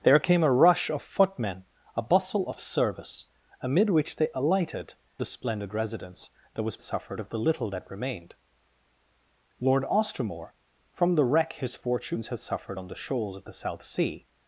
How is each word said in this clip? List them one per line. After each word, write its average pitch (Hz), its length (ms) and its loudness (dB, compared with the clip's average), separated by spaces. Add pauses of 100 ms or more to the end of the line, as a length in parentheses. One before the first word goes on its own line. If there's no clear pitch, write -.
There 135 160 6
came 170 240 4
a 143 100 4
rush 160 360 6
of 143 140 -4
footmen, 104 600 0 (300)
a - 60 0
bustle 185 480 2
of 117 100 -10
service, - 680 0 (360)
amid 151 280 2
which 160 260 2
they 156 180 2
alighted 156 640 -2 (220)
the 127 80 -4
splendid 104 480 -4
residence 107 580 -4 (240)
that 113 80 -4
was 110 180 -2
suffered 98 400 -4
of 101 100 -8
the 110 100 -4
little 117 320 0
that 92 180 -8
remained 98 460 -8 (1200)
Lord 131 240 2
Ostermore 123 680 -4 (380)
from 180 240 2
the 147 100 4
wreck 156 280 2
his - 220 -4
fortunes 120 520 -4
had 123 120 -4
suffered 95 400 -6
on 92 100 -10
the 95 80 -10
shoals 107 420 -4
of 98 80 -14
the 101 80 -12
South 87 300 -6
Sea. 107 440 -4 (220)